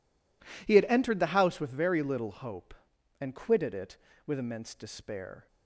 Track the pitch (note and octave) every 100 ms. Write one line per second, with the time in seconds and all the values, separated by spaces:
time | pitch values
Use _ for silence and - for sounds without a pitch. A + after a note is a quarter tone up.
0 | _ _ _ _ - - - G#3 F#3+ A#3+
1 | B3 G3+ E3 F#3+ F3+ - D3 C3 F3 E3+
2 | C#3 C3 A2 - B2 F#2 _ - _ _
3 | _ _ C3+ B2+ - A3+ C#3 G2 F#2 -
4 | _ _ - C#3 A#2+ A2+ A2 - G#2+ -
5 | - G2+ F#2 G2 _ _